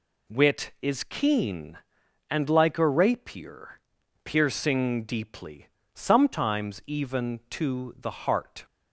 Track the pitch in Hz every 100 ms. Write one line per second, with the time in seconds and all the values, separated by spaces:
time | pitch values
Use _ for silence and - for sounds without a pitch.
0 | _ _ _ 113 147 139 - - 139 135
1 | - - 285 285 120 87 78 82 _ _
2 | _ _ _ 151 143 160 160 160 160 139
3 | 208 247 - 90 78 - - - _ _
4 | _ _ - 156 147 - 156 131 127 120
5 | 110 113 107 - 82 73 - _ _ -
6 | - 233 285 - 117 104 104 101 - 147
7 | 135 127 120 117 _ - 151 127 127 -
8 | 113 - - 101 - - - _ _